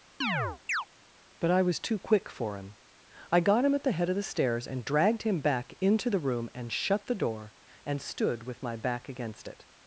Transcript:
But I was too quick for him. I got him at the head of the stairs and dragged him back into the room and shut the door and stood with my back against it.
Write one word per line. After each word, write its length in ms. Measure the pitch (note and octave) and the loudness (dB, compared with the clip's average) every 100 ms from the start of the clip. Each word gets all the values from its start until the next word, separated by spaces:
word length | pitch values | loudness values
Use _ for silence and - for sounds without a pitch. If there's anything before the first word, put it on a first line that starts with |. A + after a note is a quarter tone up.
| - - B3 E3 - - - - - - - - - - | -20 -6 -2 0 -2 -6 -4 -4 -4 -16 -20 -20 -20 -2
But 120 | E3 | 2
I 100 | F#3 | 4
was 180 | F3+ - | 4 0
too 200 | - G#3+ | -2 -4
quick 300 | - G#2 - | 2 2 2
for 280 | - A2 G2+ | -4 -4 -4
him. 200 | G2 - - - - - - | -10 -14 -20 -20 -20 -20 2
I 100 | F3 | 2
got 240 | E3+ A3 | 4 4
him 100 | C#4 | 4
at 80 | C#4 | 2
the 80 | C#4 | 0
head 180 | D#3+ F3 | 0 0
of 60 | |
the 140 | F#3 G3+ | 0 -2
stairs 380 | - B2+ A#2 B2 | 0 2 0 -2
and 180 | C3 | -6
dragged 380 | A2+ D3+ F#3 A#3 | 0 4 4 2
him 180 | A3+ F3+ | 0 0
back 340 | D3 B2+ - - | 2 0 -4 0
into 280 | F#3+ G#3+ B3 | 2 4 2
the 120 | G3 | 0
room 300 | C#3+ A#2+ A#2 | 2 0 -2
and 180 | B2+ A#2+ | -6 -6
shut 360 | - - G3+ - | -4 0 -2 0
the 140 | G#3+ | 0
door 320 | C3 A2 G#2+ - - - | 0 -2 -10 -18 -20 -12
and 160 | - C#3+ | -4 -4
stood 440 | - - G3+ A#2 | -6 -2 -2 -2
with 180 | A#2 A#2+ | -6 -6
my 140 | B2 A2+ | -6 -2
back 320 | B2+ A#2+ - | -2 -4 -6
against 400 | B2 A#2 G#2+ - | -6 -6 -6 -14
it. 180 | - - - | -14 -20 -20